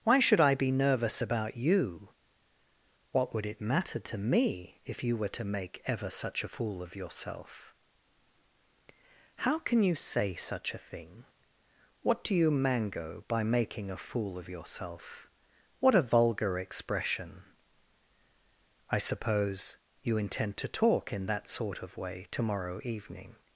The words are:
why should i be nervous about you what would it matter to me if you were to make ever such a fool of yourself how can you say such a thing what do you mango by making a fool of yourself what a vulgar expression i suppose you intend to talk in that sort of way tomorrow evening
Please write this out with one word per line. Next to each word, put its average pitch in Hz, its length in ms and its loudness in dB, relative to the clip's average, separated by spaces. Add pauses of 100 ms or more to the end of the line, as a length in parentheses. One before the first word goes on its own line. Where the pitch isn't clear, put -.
why 240 140 6
should 226 240 6
i 139 140 8
be 131 160 2
nervous 131 500 2
about 113 380 -2
you 120 520 0 (1000)
what 127 220 2
would 107 120 -2
it 104 140 -6
matter 120 400 0
to - 180 -6
me 113 680 0
if - 180 -6
you 120 140 2
were 107 160 -2
to - 100 -6
make 101 420 -4
ever 104 240 -2
such - 360 -4
a - 20 -6
fool 101 380 -6
of 87 120 -10
yourself - 760 -8 (1600)
how 302 220 0
can 233 240 2
you 185 120 4
say 104 400 -2
such - 400 -4
a - 40 -10
thing 85 460 -14 (800)
what 208 200 0
do 202 120 0
you 165 160 6
mango 107 760 0
by 113 160 0
making 113 460 0
a 92 80 -4
fool 101 400 -4
of 90 140 -10
yourself - 800 -8 (520)
what 254 140 6
a 165 80 6
vulgar 113 560 4
expression 92 880 -4 (1500)
i 107 80 0
suppose 101 800 -2 (240)
you 113 160 0
intend 104 400 -2
to - 100 -4
talk 196 420 2
in 98 140 -4
that 104 240 -2
sort 107 320 -4
of 90 160 -12
way 92 340 -6
tomorrow 98 520 -2
evening 98 540 -8 (200)